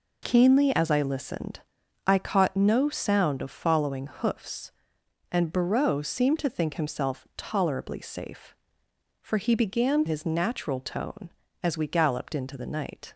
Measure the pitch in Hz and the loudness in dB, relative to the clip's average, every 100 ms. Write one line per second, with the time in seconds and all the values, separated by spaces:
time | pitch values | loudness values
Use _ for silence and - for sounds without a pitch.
0 | _ _ - 240 254 262 285 202 160 147 | _ _ 2 6 8 6 4 2 2 2
1 | 139 135 - - - - _ _ _ _ | 2 -4 -6 -8 -8 -10 _ _ _ _
2 | - 196 - 196 190 190 202 233 285 - | 0 0 2 2 2 4 2 4 0 -2
3 | - 202 170 139 135 - 170 160 147 135 | 0 2 2 0 -6 -4 2 2 0 -4
4 | 135 - 220 - - - - _ _ _ | -8 -4 -4 -4 -12 -14 -14 _ _ _
5 | _ _ _ 175 165 180 175 226 294 147 | _ _ _ -2 0 -2 0 0 0 0
6 | 147 - 254 311 262 - 160 - 151 - | -4 0 0 2 -2 -2 -2 -2 -4 -2
7 | 135 131 _ - - 202 175 131 - - | -2 -4 _ -16 -4 -2 0 -2 -6 -8
8 | - - - - - _ _ _ _ _ | -8 -10 -10 -12 -20 _ _ _ _ _
9 | _ _ - 208 - 226 208 226 247 302 | _ _ -4 -2 2 2 2 0 2 2
10 | 302 151 165 160 185 - - 131 - 135 | 0 0 0 0 -2 -2 -4 -4 -4 -6
11 | - - 165 _ _ _ 175 160 151 170 | -6 -8 -14 _ _ _ -4 -2 -2 2
12 | 151 123 - 143 131 139 127 151 143 - | 2 0 -4 -6 -6 -8 -6 -6 -6 -10
13 | - | -18